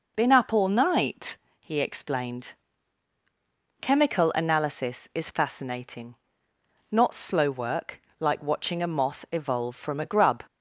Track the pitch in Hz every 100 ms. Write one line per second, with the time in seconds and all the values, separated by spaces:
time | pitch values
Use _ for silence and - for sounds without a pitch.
0 | _ - 240 262 - 220 190 208 330 302
1 | 135 - - - _ _ _ 151 139 -
2 | - 131 123 123 - - _ _ _ _
3 | _ _ _ _ _ _ _ _ - 277
4 | 294 - 165 - 165 156 151 - 123 127
5 | - 165 160 - 147 - 131 123 120 -
6 | 117 120 _ _ _ _ _ _ _ 214
7 | 240 - - 175 147 127 120 151 - -
8 | _ _ 156 - 147 147 - 175 175 156
9 | 135 - - 165 143 123 120 123 - 143
10 | 151 208 170 117 - _